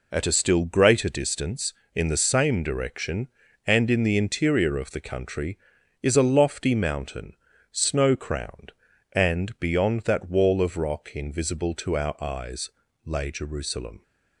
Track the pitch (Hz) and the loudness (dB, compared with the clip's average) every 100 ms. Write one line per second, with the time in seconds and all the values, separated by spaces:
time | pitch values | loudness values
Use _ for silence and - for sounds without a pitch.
0 | _ 80 87 - - 87 85 95 98 113 | _ -4 0 0 4 2 2 6 8 6
1 | 87 69 69 - 73 135 - _ _ - | 0 -4 -6 -4 -6 -6 -8 _ _ -2
2 | 82 73 - 131 147 104 73 64 62 - | -2 0 0 2 2 0 -2 -4 -6 -8
3 | - 90 131 _ _ _ - 110 117 117 | -6 -4 -6 _ _ _ 0 2 4 2
4 | 113 104 104 - 151 143 80 69 65 73 | 4 2 2 0 2 2 2 0 -6 -10
5 | - 65 65 - 76 - _ _ _ _ | -8 -10 -8 -6 -6 -8 _ _ _ _
6 | 135 127 131 139 147 - 131 117 85 71 | 2 4 4 4 2 2 0 2 0 -2
7 | 69 62 50 _ _ _ _ - - 139 | -6 -12 -14 _ _ _ _ -4 0 2
8 | 135 127 - 71 55 - - _ _ _ | 2 2 -2 -6 -6 -14 -20 _ _ _
9 | _ 98 92 85 98 - 87 85 101 113 | _ 0 2 2 -4 -4 -2 2 2 0
10 | - 104 87 92 95 95 92 87 76 73 | -2 -2 0 4 4 4 0 0 -4 -4
11 | - 78 71 76 80 80 85 82 - 78 | -8 -8 -6 -6 -6 -4 -4 -4 -4 -2
12 | 73 - 73 67 62 64 - _ _ _ | -2 -4 -8 -6 -8 -10 -12 _ _ _
13 | 85 76 69 - 73 76 67 - 58 50 | -6 -4 -4 -8 -8 -8 -6 -8 -10 -14
14 | _ _ _ _ | _ _ _ _